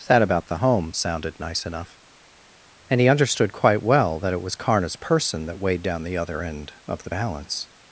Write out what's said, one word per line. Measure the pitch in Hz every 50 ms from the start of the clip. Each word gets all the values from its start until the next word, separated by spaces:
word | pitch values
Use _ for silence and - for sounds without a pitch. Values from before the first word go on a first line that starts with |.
| -
That | - 131 117
about | 110 90 90 85 -
the | - 85
home | 82 127 131 123 101 82 80 -
sounded | - - 92 82 80 80 82 - -
nice | 80 82 82 - -
enough, | 87 85 82 87 - - _ _ _ _ _ _ _ _ _ - _ _ _ _ - _ _ - -
and | 131 123
he | 123
understood | 127 139 147 143 120 - - 117 98 -
quite | - - 117 104 107
well | - 110 131 147 117 85 80 80
that | 95 92 90
it | 90
was | 90 92 -
Karna's | - - - 113 101 90 82 -
person | - - - 165 160 - - - 80 78
that | 80 85 92
weighed | 98 95 92 85
down | 87 95 85 82 80
the | 87 92
other | 87 85 82 80 76
end | 87 82 78 73 73 - - - -
of | - 95 - -
the |
balance. | - - 92 117 113 80 71 80 - - - - - - _ - -